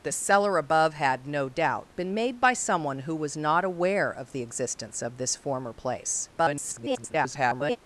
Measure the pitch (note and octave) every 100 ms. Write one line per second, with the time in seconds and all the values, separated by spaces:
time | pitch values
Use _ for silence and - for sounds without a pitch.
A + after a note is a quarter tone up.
0 | D#3 - - G3+ G3+ F3 C#3+ D#3+ D#3+ D3+
1 | C#3 C3 C3+ D3 C3+ B2+ D3+ G#2+ - -
2 | F3+ G#3 A#3+ A#3+ B3+ A#3+ - F3+ D3 C3+
3 | C3+ D#3+ D3+ D#3 D3+ E3 F#3+ F3 F3+ G3+
4 | C3+ G#2+ B2+ C3+ A#2+ - B2 - A2 -
5 | A#2+ B2 B2 - D3 C3 B2+ - C3 A#2
6 | - - - - E3 D3 - - A#2+ B3+
7 | - D#3+ C3 C#3 B2+ B2 C#3+ A#3+